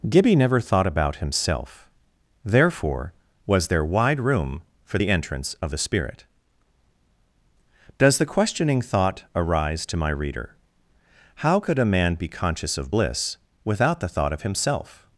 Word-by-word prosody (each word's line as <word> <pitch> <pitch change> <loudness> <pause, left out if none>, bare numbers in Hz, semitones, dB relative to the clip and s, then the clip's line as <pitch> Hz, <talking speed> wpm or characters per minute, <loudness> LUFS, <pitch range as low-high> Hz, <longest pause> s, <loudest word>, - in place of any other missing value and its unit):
Gibbie 195 +5 +7
never 130 -3 +4
thought 95 -5 +2
about 75 -5 -1
himself, 75 -2 -3 0.6
therefore 105 - +2 0.3
was 95 -4 +2
there 80 -4 +1
wide 115 - +2
room 85 - -1 0.2
for - - -4
the - - +1
entrance 65 -1 -1
of - - -5
the - - -7
spirit. - - -3 1.7
Does 135 0 +7
the 160 - +2
questioning 170 - +1
thought 95 -5 -1
arise 80 -1 -1
to - - -6
my 75 -2 -1
reader: 70 -1 -6 0.8
How 180 +7 +3
could 170 -7 -2
a 125 - +4
man 90 -4 +2
be - - -7
conscious - - -3
of 65 -1 -8
bliss - - -1 0.3
without 110 +11 +1
the 90 - -4
thought 75 -3 -2
of 75 - -8
himself? 95 - -3
95 Hz, 145 wpm, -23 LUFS, -, 1.7 s, Gibbie